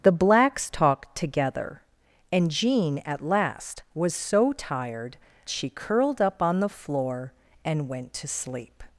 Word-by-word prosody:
The 195 - +9
Blacks 215 +10 +5
talked 140 -3 +2
together, 140 -2 -3 0.5
and 180 -2 +3
Jean 160 - +1
at 145 -2 -5
last 195 +5 -1
was 170 +1 -1
so 220 +10 +3
tired 125 - -7 0.3
she 140 - -3
curled 250 - 0
up 195 -1 +2
on 175 +2 +2
the 205 - +1
floor 130 -8 -5 0.3
and 155 -4 -2
went 125 -1 -9
to 150 - -8
sleep. 125 -4 -7
160 Hz, 140 wpm, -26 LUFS, 135-200 Hz, 0.5 s, The